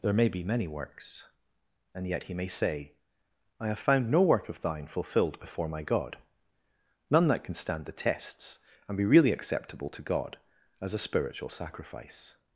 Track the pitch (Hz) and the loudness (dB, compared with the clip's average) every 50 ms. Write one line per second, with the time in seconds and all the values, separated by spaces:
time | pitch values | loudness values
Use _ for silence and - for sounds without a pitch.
0 | - 104 101 110 117 110 90 90 87 92 113 123 98 80 76 73 69 - - - | 2 2 4 4 4 4 2 -2 -2 0 0 0 -2 -4 -4 -8 -8 -10 -10 -8
1 | - - - - - - _ _ _ _ _ _ _ _ _ _ _ _ _ 92 | -8 -6 -6 -8 -10 -14 _ _ _ _ _ _ _ _ _ _ _ _ _ -6
2 | 92 90 90 - - - 90 90 92 92 - - 110 90 78 73 71 - _ _ | -2 -2 -2 -2 -2 -4 -4 -4 -2 0 0 2 2 2 0 -2 -8 -12 _ _
3 | _ _ _ _ _ _ _ _ _ _ _ _ 113 110 107 - - - 135 135 | _ _ _ _ _ _ _ _ _ _ _ _ -4 -2 -2 0 2 2 4 4
4 | 123 113 131 170 196 175 131 104 - - 82 - - 85 80 76 73 76 - 92 | 4 2 4 4 6 6 4 2 2 -6 -10 -4 -2 -2 -2 -2 -6 -4 -4 -4
5 | 85 - - 113 92 80 76 - - - - - 82 80 80 78 78 - 120 101 | -4 2 4 4 4 4 0 -8 -14 -10 -4 -4 -4 -2 -2 -6 -2 0 0 0
6 | 69 60 - - _ _ _ _ _ _ _ _ _ _ _ _ _ _ _ _ | 0 -4 -10 -16 _ _ _ _ _ _ _ _ _ _ _ _ _ _ _ _
7 | _ _ 143 165 175 156 120 - - - 85 - - - 85 78 78 - - - | _ _ 4 4 6 6 2 2 0 -4 -4 -2 -2 -2 -4 -4 -6 -8 -10 -2
8 | - 113 - - - - - - - - - - _ - - _ _ - 101 95 | 0 0 0 0 -6 -8 -6 -4 -4 -4 -4 -6 _ -20 -20 _ _ -6 -2 0
9 | 101 104 131 165 156 120 90 - - - - - - - - - 69 71 - - | 4 8 8 8 8 8 2 0 0 -2 -2 -2 -4 -8 -10 -8 -8 -8 -8 -10
10 | 80 - 90 76 64 - - - _ _ _ _ _ _ _ _ 98 98 101 107 | -4 -2 -2 -2 -2 -4 -10 -16 _ _ _ _ _ _ _ _ -6 -2 0 0
11 | - - - 82 71 60 - - - 65 - - 87 80 - - - - - 57 | 0 2 2 0 0 0 -4 -8 -6 -6 -4 -6 -6 -8 -10 -12 -12 -12 -12 -14
12 | 58 - - - - - - _ _ _ _ | -10 -6 -4 -4 -4 -6 -8 _ _ _ _